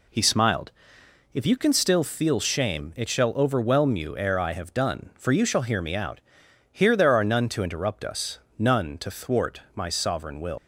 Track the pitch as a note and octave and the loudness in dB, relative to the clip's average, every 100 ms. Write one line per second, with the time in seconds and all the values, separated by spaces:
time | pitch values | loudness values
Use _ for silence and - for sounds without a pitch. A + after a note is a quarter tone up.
0 | _ - G#2 G#2+ A2 D2+ - _ - - | _ 0 2 4 2 2 -6 _ -20 -20
1 | - _ _ C#3 D3 B3+ D#4 C#4 - F3+ | -20 _ _ -4 0 2 2 2 4 2
2 | D3+ - D#3+ A#2 - - A#2+ D#2 D2 E2 | 2 -2 0 0 0 -2 -2 -2 -6 -8
3 | A2+ - A#2+ - C#3 C3+ A2+ C#3+ D3 G2+ | -4 0 0 2 0 0 2 4 2 0
4 | D2+ - G2 F#2+ E2 E2+ F2 - C3 D2 | -4 -2 0 0 -2 -4 -6 -2 -2 -4
5 | - _ - D3+ A#3 F#3+ A#2+ G#2 E2 F#2+ | -12 _ 0 2 2 0 0 -2 -2 -4
6 | E2 A1+ _ _ _ _ _ - G3+ A3+ | -6 -10 _ _ _ _ _ 0 2 6
7 | D#3 A#2+ G#2 A#2 A#2+ - F2+ E2+ G2+ - | 4 4 4 2 0 -2 -4 -2 -4 -4
8 | - - - - _ - A2+ B2 D#2+ D2+ | -8 -8 -10 -10 _ 0 2 2 0 -8
9 | - - - A#2+ E2 - - - F2 - | -10 -10 -2 0 0 -6 -16 -8 -6 -2
10 | G#2 E2+ D#2 C#2+ F2 C#2 | -2 -4 -6 -8 -8 -8